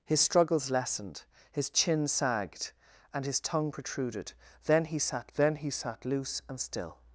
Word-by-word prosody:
His 155 -1 +3
struggles 155 -3 +5
lessened, 110 - -2 0.3
his 145 -1 -2
chin 155 0 +4
sagged, 120 - 0 0.4
and 140 -1 -3
his 140 -1 +1
tongue 155 -2 -1
protruded, 130 -5 -5 0.3
then 160 +1 +5
he 155 -1 -4
sat 125 -4 -1
then 150 +1 +4
he 150 -1 -5
sat 120 -3 -5
loose 135 +1 -2
and 130 -1 -10
still. - - -6
140 Hz, 160 wpm, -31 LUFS, 130-155 Hz, 0.4 s, struggles